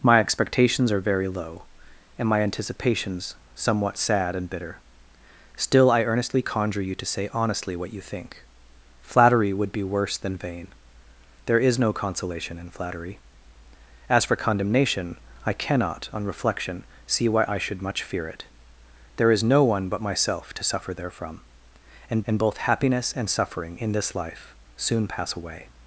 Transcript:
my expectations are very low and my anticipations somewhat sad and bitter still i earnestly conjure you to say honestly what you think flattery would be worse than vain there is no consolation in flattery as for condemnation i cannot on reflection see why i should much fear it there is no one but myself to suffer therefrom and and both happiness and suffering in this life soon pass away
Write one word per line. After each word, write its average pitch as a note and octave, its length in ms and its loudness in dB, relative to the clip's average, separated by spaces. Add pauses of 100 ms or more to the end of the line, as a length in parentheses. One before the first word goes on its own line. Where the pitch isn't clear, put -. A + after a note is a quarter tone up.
my A#2 160 8
expectations A#2+ 720 2
are G2+ 80 2
very F#2+ 280 0
low F2+ 380 -8 (520)
and A#2 100 0
my G#2+ 140 4
anticipations G#2 920 -2 (180)
somewhat G#2 460 0
sad F#2 360 0
and F2+ 140 -4
bitter F2 300 -10 (760)
still C3 360 6
i A#2 100 4
earnestly A#2 400 0
conjure G#2 400 -2
you F#2+ 140 -4
to - 100 -10
say G2+ 280 -4
honestly G#2+ 420 -2
what F2+ 180 -6
you G2 80 -10
think - 420 -12 (600)
flattery A#2+ 500 6
would G2 180 -2
be G2+ 120 -4
worse G2 340 -2
than F#2+ 240 -6
vain F2 280 -10 (760)
there A#2 140 4
is B2 180 4
no A2+ 160 2
consolation F2+ 640 -6
in E2+ 140 -12
flattery F2+ 480 -8 (920)
as A#2+ 160 4
for - 220 0
condemnation G2+ 720 0 (260)
i G#2+ 80 0
cannot G#2 580 -2
on G#2 140 -4
reflection G2 580 -4 (220)
see - 240 0
why A2 180 4
i G#2 120 -4
should F#2+ 240 -6
much F#2+ 180 -4
fear E2+ 260 -6
it - 180 -14 (720)
there A#2 120 6
is G#2+ 140 6
no C3+ 200 6
one G2+ 240 2
but F#2+ 140 -2
myself G2 540 -2
to - 80 -6
suffer - 320 -4
therefrom F2 480 -10 (680)
and A2+ 160 0
and A2 140 0
both G#2+ 180 2
happiness B2 580 0
and A2+ 140 -4
suffering F2 480 -4
in A2 140 -4
this G#2 240 -2
life - 400 -8 (220)
soon A2 300 -2
pass - 280 -6
away E2 320 -12 (200)